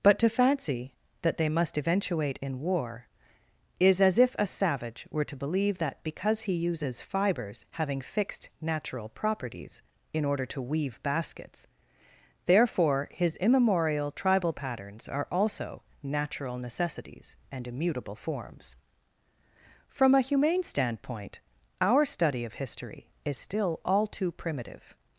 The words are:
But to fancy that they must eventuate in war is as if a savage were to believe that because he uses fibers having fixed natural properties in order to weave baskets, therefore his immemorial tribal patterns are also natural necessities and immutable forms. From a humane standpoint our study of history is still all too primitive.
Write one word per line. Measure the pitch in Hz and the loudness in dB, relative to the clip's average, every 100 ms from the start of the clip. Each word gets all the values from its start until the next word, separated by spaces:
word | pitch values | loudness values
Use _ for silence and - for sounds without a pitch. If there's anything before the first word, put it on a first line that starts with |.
But | 196 202 | 6 6
to | 226 | 4
fancy | - 254 277 - 120 127 _ _ _ | 4 2 2 -2 -4 -6 _ _ _
that | 170 - | -2 0
they | 156 | 0
must | 160 165 - | 2 0 0
eventuate | 156 190 - 165 147 - | 0 0 0 -2 -2 -2
in | 139 131 | -6 -4
war | 160 180 120 113 - _ _ _ _ _ _ _ | -2 -2 -2 -8 -16 _ _ _ _ _ _ _
is | 185 185 | 4 6
as | 190 180 | 6 6
if | 247 - | 4 4
a | |
savage | 202 - 180 139 120 - - | 0 2 0 0 -6 -10 -6
were | 156 | -4
to | 147 | -2
believe | 131 143 185 202 185 | -4 -2 0 0 0
that | 151 - | -4 -4
because | 160 - 208 220 | -10 -4 -2 0
he | - | 0
uses | 175 170 165 139 120 | 0 0 -2 -2 -2
fibers | - 190 202 147 101 107 - | -2 -2 0 -2 -4 -8 -8
having | - 143 135 | -6 -4 -4
fixed | - - 196 - - _ | -2 -4 -2 -4 -8 _
natural | 160 156 - 123 110 | -4 -4 -4 -8 -8
properties | - 214 214 123 87 - - _ _ _ | -4 -2 -2 -6 -8 -8 -8 _ _ _
in | 156 147 | -2 0
order | 143 127 | 0 -2
to | 139 | -4
weave | 123 156 143 - | -2 0 -2 -4
baskets, | 143 151 160 - - - - _ _ _ _ - _ _ - | -4 -2 -2 -6 -10 -12 -12 _ _ _ _ -20 _ _ 4
therefore | 190 233 - 160 135 143 | 6 6 4 2 2 -2
his | - 175 - | -2 -2 2
immemorial | 214 262 240 180 160 147 147 | 2 4 4 2 2 0 -2
tribal | - 190 190 175 | -2 2 2 2
patterns | - 135 117 101 104 - | -2 -6 -6 -10 -8 -6
are | 143 - | -4 -2
also | 175 214 - 95 - _ - | 0 0 0 -4 -10 _ -12
natural | 139 147 147 - 135 123 | -4 -4 -4 -6 -6 -6
necessities | 123 - 175 - - - - - _ | -2 0 0 -2 -8 -14 -16 -16 _
and | 135 123 | -10 -8
immutable | 123 170 127 104 107 | -4 -2 -2 -6 -8
forms. | - 139 - - - - _ _ _ _ _ _ _ _ - - _ | -6 -6 -8 -8 -10 -10 _ _ _ _ _ _ _ _ -20 -20 _
From | - 269 | 4 6
a | 269 | 6
humane | 247 285 302 359 | 4 2 4 2
standpoint | 359 - 123 113 - 110 101 - _ _ _ _ | 0 0 0 -2 -6 -8 -8 -14 _ _ _ _
our | 185 254 | 2 4
study | 294 - 160 127 | 2 2 0 0
of | 117 - | -6 -4
history | 135 - 120 107 - _ | -2 -2 -4 -12 -16 _
is | 143 139 | -2 0
still | - 208 196 165 - | 0 0 0 -2 0
all | 196 214 | 2 0
too | - 180 | -2 -4
primitive. | - 170 147 - - - - _ | -2 -6 -4 -6 -12 -18 -20 _